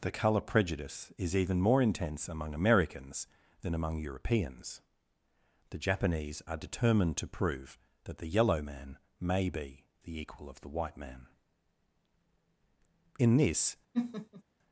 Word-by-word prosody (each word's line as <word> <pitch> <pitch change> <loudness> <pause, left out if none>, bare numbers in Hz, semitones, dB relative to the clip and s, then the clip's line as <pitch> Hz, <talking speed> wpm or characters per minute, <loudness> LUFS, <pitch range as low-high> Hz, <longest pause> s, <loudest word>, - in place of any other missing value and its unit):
The - - -3
colour 110 -1 +2
prejudice 80 -10 -1
is 90 +1 -2
even 95 -1 +2
more 120 +8 +6
intense 90 - 0
among 80 -3 -7
Americans 80 - +2 0.3
than 85 - -3
among 80 -1 -3
Europeans; 75 - -3 0.9
the - - -8
Japanese 80 -4 -1
are - - -5
determined 105 -10 +2
to - - -2
prove 65 0 -4 0.3
that - - -11
the 80 - -8
yellow 100 -6 +4
man 70 -2 -12 0.2
may 90 +1 0
be 70 -4 -9 0.2
the 80 -2 -9
equal 75 - -12
of - - -17
the 70 - -13
white 80 +1 -5
man. 65 -3 -13 1.9
In 120 +1 +7
this 150 - +4
80 Hz, 130 wpm, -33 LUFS, 75-100 Hz, 1.9 s, In